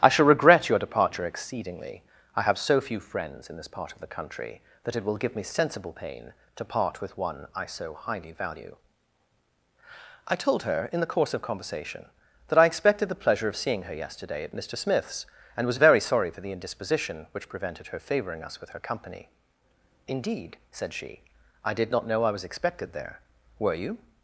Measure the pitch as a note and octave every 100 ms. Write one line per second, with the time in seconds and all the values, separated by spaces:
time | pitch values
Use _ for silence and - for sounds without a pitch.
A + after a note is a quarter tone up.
0 | C3 - D3 D3 D3 E3+ - G#2 G2+ A2
1 | F#2 - F2 - - B2 F#2 F2 - -
2 | _ - _ - G#2 G2+ - C#3 - A2
3 | - G2 D#2+ B1+ - D#2+ - - E2 -
4 | D2+ - D2 - A#1 - _ _ - A#2
5 | G2+ G#2+ A#2+ A2 G2 - D#3+ G#2 F2+ -
6 | D#2+ B1 A1+ - _ - A2 A2+ F#2 -
7 | F#2+ - F2+ C#2+ - F#2+ F2+ - E2 D2+
8 | - G#2+ D#2+ E2 F#2 D#2 G1+ - _ _
9 | _ _ _ _ _ _ _ _ - -
10 | - - - F3+ C#4 - A2 D#2 F#2 E3+
11 | E3 - C#3+ B2 - G2+ - D#2 - -
12 | - _ _ _ - D#3 E3 - G3+ G#3
13 | G3 F#3 - G#2+ A2 - - G#2 E2+ D#2
14 | D2+ - F2+ D2+ D#2 - - - - D#3
15 | - - - - - - A#2+ B2 D#3 A#2+
16 | - B2 F2+ - G2 F#2+ F#2 - F#2+ D3+
17 | - D#2+ D#2 G2+ - F#2+ F#2 D#2+ - E2+
18 | - C#3+ F#2+ D#2+ F2 - - - - A2+
19 | - F2+ - _ _ _ _ _ _ _
20 | - C3 D#3 G3 E2 - _ - F#2+ -
21 | - - _ _ _ _ G2+ G#2+ A2+ A#2+
22 | A2+ A2 A2+ G#2 F#2 - F3 F3 - D2+
23 | - - _ _ _ - G#2+ E2 A2+ A#3
24 | - _